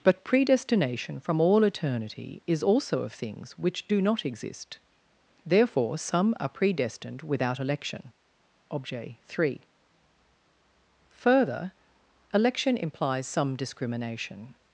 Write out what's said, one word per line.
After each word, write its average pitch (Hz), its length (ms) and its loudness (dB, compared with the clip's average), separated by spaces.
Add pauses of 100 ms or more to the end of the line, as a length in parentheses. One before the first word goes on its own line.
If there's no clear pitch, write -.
But 185 200 4
predestination 220 960 2
from 160 200 0
all 190 240 6
eternity 123 840 -2
is 165 160 0
also 196 400 2
of 113 100 -8
things 113 400 -10
which 175 360 -4
do 208 140 2
not 214 240 0
exist. - 540 -10 (640)
Therefore, 151 520 2
some 196 420 2
are 139 100 -4
predestined 131 760 -2
without 131 360 0
election. 135 540 -6 (580)
Obj. 131 540 -8
Three: - 360 -2 (1500)
Further, 190 600 2 (600)
election 247 440 2
implies 135 500 -2
some 139 280 0
discrimination. 120 1000 -6 (180)